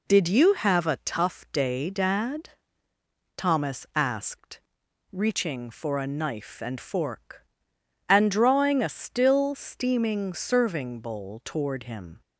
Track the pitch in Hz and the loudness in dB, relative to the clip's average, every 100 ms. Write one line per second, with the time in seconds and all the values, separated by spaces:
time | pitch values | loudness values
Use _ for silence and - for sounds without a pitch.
0 | _ 202 175 208 359 403 208 180 165 131 | _ 4 6 6 6 4 2 2 2 -2
1 | - 175 175 - - 147 131 127 156 196 | -4 -2 -2 -2 -6 -2 0 -2 -4 -2
2 | 185 196 233 311 - _ _ _ _ _ | 0 0 -2 -6 -10 _ _ _ _ _
3 | _ _ _ - 185 160 143 135 - 151 | _ _ _ -4 0 2 0 -6 -4 0
4 | 135 110 - - _ - _ _ _ _ | 0 -2 -8 -14 _ -20 _ _ _ _
5 | _ 185 214 - 165 131 120 - 151 139 | _ -2 -2 -2 -4 -6 -10 -6 -2 -2
6 | 135 143 156 110 - - 113 127 - 185 | -2 -2 -4 -4 -10 -10 -6 -6 -4 -4
7 | 147 110 _ - _ _ _ _ _ _ | -2 -6 _ -20 _ _ _ _ _ _
8 | - 196 214 190 240 277 285 285 170 - | 4 4 6 4 4 4 2 2 0 -4
9 | - 240 262 277 277 277 - - 247 247 | -8 2 4 4 0 -4 -12 -6 -2 0
10 | 220 208 196 175 - 247 233 165 123 120 | 0 -2 -4 -6 0 0 2 -2 -6 -8
11 | 117 110 95 110 - 160 143 131 123 110 | -8 -8 -8 -10 -6 -4 -2 -4 -6 -10
12 | 85 82 _ | -10 -16 _